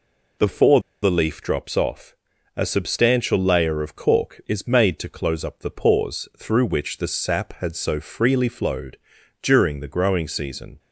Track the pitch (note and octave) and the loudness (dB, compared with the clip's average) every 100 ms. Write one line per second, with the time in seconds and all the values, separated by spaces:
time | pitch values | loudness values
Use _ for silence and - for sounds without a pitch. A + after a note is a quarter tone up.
0 | _ _ _ _ G#2 - C3 C#3 - _ | _ _ _ _ -2 4 6 6 2 _
1 | G2 F2 D#2+ - - C#2 - - C#2+ A#1 | 0 2 0 -2 -4 -4 -2 -2 -2 -4
2 | - _ _ _ _ - F#2+ G2+ F2 - | -20 _ _ _ _ -6 -2 -4 -4 0
3 | A#2 B2+ - G2 F#2 F2+ D#2+ D#2 D2+ - | 2 2 0 0 2 2 2 -2 -6 -2
4 | - - - - - G#2+ - B2 G#2 D#2+ | 2 2 0 -12 -6 -6 0 2 2 0
5 | - - E2+ E2 D2+ _ - - A#2+ E2 | -10 -4 -4 -2 -6 _ -10 0 2 2
6 | G1+ - - _ - A2+ A#2 D#2 - - | 0 -8 -14 _ -2 0 2 -2 -4 -8
7 | E2+ - - F2 F2 - E2+ - - D2+ | -6 -6 -4 -4 -4 -6 -8 -4 -4 -4
8 | - - B2 C3 B2 - F2+ C2+ C2+ - | -6 -2 0 2 -2 -2 -4 -4 -10 -18
9 | _ _ _ _ - C3 F2 C#2+ C#2+ F2 | _ _ _ _ 2 4 4 -2 -6 -2
10 | F#2+ F#2 D#2 - C#2+ C2 G#1+ B1+ _ | 0 0 -4 -8 -8 -10 -16 -18 _